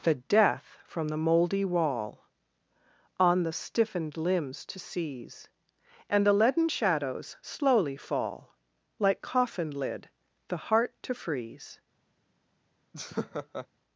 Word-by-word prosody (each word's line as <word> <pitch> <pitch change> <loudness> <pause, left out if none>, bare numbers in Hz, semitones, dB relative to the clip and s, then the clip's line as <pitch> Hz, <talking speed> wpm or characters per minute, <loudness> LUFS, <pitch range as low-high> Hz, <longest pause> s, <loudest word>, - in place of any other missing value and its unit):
The 160 -2 +4
death 205 - +3
from 160 -2 -4
the 155 - -3
mouldy 170 +5 +3
wall 155 - -1 0.9
On 180 -1 +5
the 165 -1 -2
stiffened 175 -8 -2
limbs 160 -5 -1
to 190 - -9
seize, 155 -9 -7 0.6
And 205 0 +4
the 205 - +7
leaden 260 +11 +4
shadows 160 - -1
slowly 225 - +2
fall, - - -5 0.5
Like 195 -1 +3
coffin 235 -11 0
lid, 140 -2 -5 0.4
the - - -3
heart 225 +2 +2
to 255 - -3
freeze. 145 - -6
175 Hz, 110 wpm, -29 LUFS, 150-205 Hz, 0.9 s, the